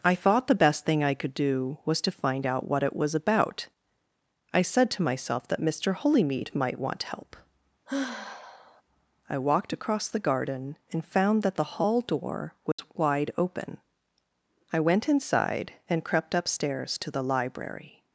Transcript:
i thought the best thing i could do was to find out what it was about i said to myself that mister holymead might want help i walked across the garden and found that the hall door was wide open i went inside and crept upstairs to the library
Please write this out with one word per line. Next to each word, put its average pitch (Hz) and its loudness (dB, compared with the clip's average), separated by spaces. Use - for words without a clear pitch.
i 180 4
thought 214 4
the 233 6
best 151 4
thing 156 2
i 143 2
could 139 -4
do 135 0
was 160 0
to 190 0
find 135 -2
out 127 -2
what 143 0
it 139 0
was 151 0
about 190 0
i 180 4
said 254 2
to - -2
myself 127 -2
that - -2
mister 160 0
holymead 180 2
might 131 -2
want - -4
help - -12
i - -2
walked 143 0
across - -4
the 214 -4
garden 135 -2
and 160 -2
found 202 2
that 190 0
the - -2
hall 226 2
door 156 -6
was - -4
wide 147 0
open - -4
i 160 0
went 170 2
inside 123 0
and 165 0
crept - -2
upstairs 139 -2
to - -8
the 135 -2
library 131 -4